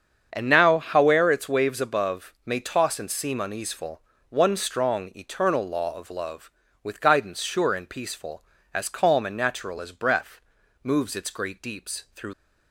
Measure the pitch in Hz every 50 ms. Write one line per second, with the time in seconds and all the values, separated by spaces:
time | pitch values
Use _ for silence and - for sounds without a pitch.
0 | _ _ _ _ _ _ - - 117 123 143 156 175 170 160 160 - - - 156
1 | 143 151 151 160 170 175 147 139 - - 135 131 135 135 127 120 135 113 110 104
2 | 98 95 92 92 - - _ _ _ 117 120 123 - - - 175 165 147 - -
3 | 107 92 - - - 143 135 117 101 98 104 113 110 - - - 85 80 80 _
4 | _ _ _ _ _ _ 120 135 170 196 202 185 - - - 127 127 127 117 104
5 | 95 92 - - 95 - - - 185 190 165 127 101 90 85 85 85 82 76 90
6 | 87 - 90 90 85 80 80 82 - - _ _ _ _ _ _ _ 104 104 -
7 | - 151 151 147 113 95 85 - - - - 185 175 131 101 92 90 _ - 131
8 | - - - - - 80 76 - _ _ _ _ _ _ _ 95 98 - - -
9 | - 175 151 131 107 98 101 110 123 123 - - - 95 87 82 87 87 90 _
10 | 113 127 123 87 - - - _ _ _ _ _ _ _ _ _ _ 127 143 151
11 | 131 110 - 98 - - - - 101 95 98 _ - 123 107 92 _ - - -
12 | - _ _ - - 104 98 _ _ _ _ _ _ _